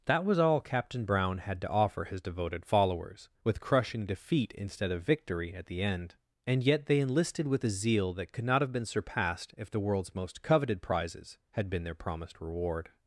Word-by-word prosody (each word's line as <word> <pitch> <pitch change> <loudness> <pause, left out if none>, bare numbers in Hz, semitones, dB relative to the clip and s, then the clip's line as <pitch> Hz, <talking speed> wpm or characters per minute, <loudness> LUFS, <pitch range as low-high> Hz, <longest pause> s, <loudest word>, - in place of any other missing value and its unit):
That 165 +2 +3
was 205 -4 +4
all 160 -3 +6
Captain 125 -2 -3
Brown 95 -2 +2
had 90 0 -6
to - - -4
offer 105 -1 +2
his 95 -1 -8
devoted 85 -2 -5
followers, 95 -5 +2
with 110 -6 0
crushing 115 -5 +2
defeat 110 - 0
instead 100 -1 -4
of 85 -1 -4
victory 85 - 0
at 90 -3 -12
the 90 +1 -5
end, 90 -4 -2 0.3
and 130 +1 +3
yet 145 +2 +4
they 145 -1 +5
enlisted 155 +3 +1
with 135 -1 +1
a 115 - +3
zeal 100 -2 +2
that 95 -2 -7
could 120 - -6
not 130 +3 +5
have 135 -3 0
been 125 -3 -2
surpassed - - -2
if - - -10
the 110 - 0
world's 100 -1 -1
most 90 -3 -7
coveted 140 -12 +3
prizes 85 -1 -3
had 110 -4 -2
been 90 -2 -2
their 85 -1 -7
promised 85 -2 -8
reward. 85 0 -4
100 Hz, 200 wpm, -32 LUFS, 90-130 Hz, 0.3 s, all